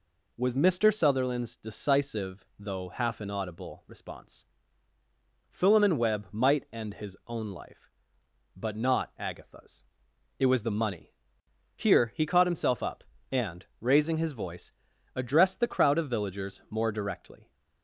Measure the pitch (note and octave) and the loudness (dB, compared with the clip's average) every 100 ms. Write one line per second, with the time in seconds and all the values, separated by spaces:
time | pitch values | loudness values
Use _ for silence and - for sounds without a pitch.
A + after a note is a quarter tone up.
0 | _ _ _ - B2 B2 F3 - G#3+ G#3+ | _ _ _ -2 0 4 2 4 2 4
1 | D3+ C3 B2+ B2 A#2 - A2 - - C#3 | 2 2 0 -2 -4 -8 -10 -4 2 2
2 | C#3 A2 F#2+ F#2+ _ - G#2 F#2+ F#2 - | 2 -4 -4 -8 _ -12 -6 -4 -6 -4
3 | A#2+ - G2+ G2+ F#2 E2 F2 D2+ - - | -4 -4 -6 -4 -6 -8 -12 -12 -16 -16
4 | - C#2 - - - _ _ _ _ _ | -12 -14 -14 -20 -20 _ _ _ _ _
5 | _ _ _ _ _ - F#3 G#3+ G#3 C#3+ | _ _ _ _ _ 0 4 6 4 2
6 | A#2 G#2 G2 G#2+ B2+ D3+ - A2+ G#2+ - | 2 0 -4 0 2 2 -2 -8 -8 -6
7 | G#2 G#2 - A#2 A2 F2+ - - _ _ | -10 -10 -8 -6 -6 -8 -12 -18 _ _
8 | _ _ _ _ _ - A2 G#2+ B2 A#2+ | _ _ _ _ _ -8 -6 -2 2 2
9 | - - G2+ F2 - - - - _ _ | 0 -6 -8 -8 -14 -18 -18 -20 _ _
10 | _ _ _ _ C3 B2+ G#2+ G#2 G#2+ F2 | _ _ _ _ 2 2 0 0 -2 -4
11 | - _ _ _ _ _ _ _ A3 D#3+ | -14 _ _ _ _ _ _ _ 4 4
12 | A#2 - D#3 F3 F3+ E3+ C#3 B2 F#2+ - | 4 -2 0 2 2 2 0 0 -4 -6
13 | - - _ C3 G2+ F2 - _ A#2 C#3+ | -20 -20 _ -2 -2 -8 -16 _ 4 4
14 | D3+ D#3+ E3 B2+ F2+ F2 - _ _ _ | 4 -2 -2 -4 -6 -8 -14 _ _ _
15 | _ - A#2+ D3 F#3 - A#3+ - D3 D3+ | _ -6 2 4 4 2 -4 2 2 2
16 | D3 A#2 G2+ F#2+ G2 - _ G#2+ A2+ G#2+ | 0 -2 -2 -4 -6 -8 _ -2 -2 -2
17 | G2+ F2 - - - _ _ _ | -4 -6 -12 -20 -20 _ _ _